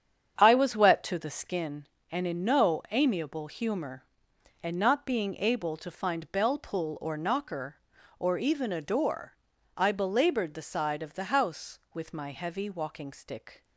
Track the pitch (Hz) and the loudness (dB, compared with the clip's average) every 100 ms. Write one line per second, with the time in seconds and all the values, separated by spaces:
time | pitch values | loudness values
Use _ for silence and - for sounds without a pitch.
0 | _ _ _ - 214 254 269 220 202 - | _ _ _ 6 8 8 4 6 6 6
1 | - 175 156 - - 180 156 147 147 _ | 2 -6 -6 -10 -4 -4 -2 -6 -12 _
2 | _ 180 180 170 190 285 196 156 - 233 | _ -4 -2 -2 2 4 4 2 -2 2
3 | 285 185 151 156 151 - 226 202 143 131 | 2 2 -2 -6 -8 -4 -4 -2 -6 -10
4 | _ _ _ _ _ _ 170 175 214 285 | _ _ _ _ _ _ -6 0 2 2
5 | - 240 202 - 208 240 170 156 175 - | 0 -2 -2 -2 0 0 -2 -6 -10 -4
6 | 185 170 156 196 220 294 - 196 156 156 | -4 -4 -4 0 0 0 -2 -2 -2 -4
7 | 160 151 170 262 - 147 131 - _ _ | -4 -2 -2 -2 -4 -8 -8 -12 _ _
8 | - _ 180 175 269 294 240 170 143 226 | -20 _ -2 0 0 0 -2 -4 -2 0
9 | 294 - - _ _ _ _ - 196 202 | 0 -2 -10 _ _ _ _ 0 0 2
10 | 190 208 339 262 170 151 - 175 151 151 | 0 2 2 2 -2 -6 -6 -2 -2 -2
11 | 156 - 190 277 208 156 - - _ 170 | -6 -8 0 0 0 -4 -14 -16 _ -10
12 | 160 160 143 139 175 175 202 175 151 - | -8 -8 -8 -6 -6 -4 -6 -6 -8 -6
13 | 143 - - 123 - - _ | -12 -12 -10 -10 -10 -20 _